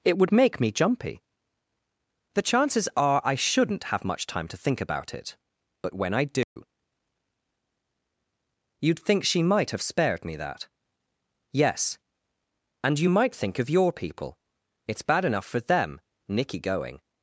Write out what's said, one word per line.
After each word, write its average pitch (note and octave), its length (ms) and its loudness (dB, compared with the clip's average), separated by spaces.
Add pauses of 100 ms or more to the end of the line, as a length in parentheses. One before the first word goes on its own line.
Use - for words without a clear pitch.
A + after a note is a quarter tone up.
"It F3+ 140 4
would F#3 140 6
make A#3+ 280 6
me A2+ 120 2
jumpy. E3+ 500 0 (1120)
The G3+ 80 2
chances B3 560 0
are C#3 260 4
I C3+ 120 0
shouldn't - 560 0
have G#2 140 -4
much F#2 200 -2
time E2 220 -6
to F#2 100 -12
think C#3 240 -2
about D2 320 -6
it, - 220 -12 (460)
but - 120 -4
when F#2+ 180 -2
I A#2 120 0
do" - 420 -4 (2250)
"You'd D#3+ 180 2
think G3+ 260 2
'She E3+ 200 2
might F#3 260 2
have - 120 -4
spared B2 440 -2
me E2 120 -6
that.'" C#2+ 300 -10 (840)
"Yes. - 480 0 (840)
And C#3+ 140 2
you E3+ 120 2
might G3+ 280 2
think G2 240 -4
of B2 100 -2
your F3 220 2
people. D2+ 460 -10 (500)
It's - 160 -6
bad F3 220 2
enough G#2+ 200 0
for - 140 -4
them, A2 400 0 (300)
Nicky G2 300 -2
going." D2+ 420 -4 (220)